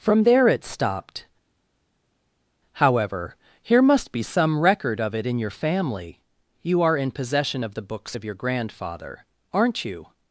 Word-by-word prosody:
From 215 0 +4
there 245 +2 +7
it - - +2
stopped. - - -5 1.5
However, - - +1 0.3
here 240 +1 +5
must 270 -1 +4
be 120 - -3
some 155 - +1
record 175 - +2
of 110 0 -3
it 110 +2 -4
in 120 -1 -1
your 110 -3 -4
family. 130 - -4 0.4
You 175 +1 +1
are 160 -2 +3
in 135 -2 -2
possession 135 -1 -2
of 110 -3 -7
the 110 - -7
books 110 +3 -10
of 120 -3 -8
your 105 -1 -8
grandfather, 115 -7 -6 0.3
aren't 225 +5 +1
you?" - - -10
135 Hz, 155 wpm, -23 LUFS, -, 1.5 s, there